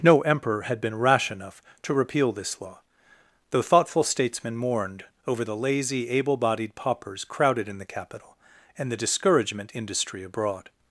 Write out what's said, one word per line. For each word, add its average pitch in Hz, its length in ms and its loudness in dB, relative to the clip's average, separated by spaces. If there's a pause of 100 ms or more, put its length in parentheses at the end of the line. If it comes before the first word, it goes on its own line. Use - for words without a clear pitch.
No 165 180 10
Emperor 123 420 0
had 117 180 -2
been 110 140 -4
rash 123 340 4
enough 98 320 -12 (220)
to 156 100 -4
repeal 135 380 2
this 98 280 -8
law, 92 200 -16 (720)
though 127 100 2
thoughtful 165 420 4
statesmen 120 520 -2
mourned 110 480 -4 (240)
over 117 180 -2
the 107 100 -6
lazy 131 540 -2
able 135 280 2
bodied 113 380 -2
paupers - 480 -6
crowded 120 460 0
in 101 80 -10
the 98 80 -12
capital, - 520 -12 (400)
and 131 140 -4
the 117 60 -2
discouragement 107 760 2
industry 101 480 -6
abroad. 95 480 -4 (180)